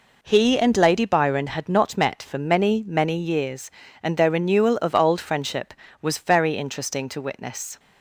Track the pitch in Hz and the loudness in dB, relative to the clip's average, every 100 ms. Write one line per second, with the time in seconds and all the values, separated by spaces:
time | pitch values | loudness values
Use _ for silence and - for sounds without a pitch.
0 | _ _ - 214 233 254 240 208 170 185 | _ _ 2 4 4 4 2 4 4 4
1 | 226 170 143 139 139 160 156 190 - - | 2 2 2 0 -4 -8 -2 0 0 0
2 | 147 - - 139 147 175 202 220 208 160 | -2 -2 -10 -8 0 2 2 0 -2 -2
3 | 160 170 170 160 135 131 - - - - | -2 -2 -2 -2 -2 -8 -16 -20 -20 -8
4 | 160 165 160 165 175 202 220 233 170 - | -4 2 2 2 2 2 2 2 0 2
5 | 160 175 - 151 139 139 - - - _ | 2 0 -2 -4 -4 -8 -10 -18 -20 _
6 | 151 151 - 175 160 151 139 - 135 139 | -6 -6 2 2 2 -2 -6 -8 -6 -6
7 | 135 151 135 - 127 - - - _ _ | -6 -8 -10 -10 -12 -12 -14 -16 _ _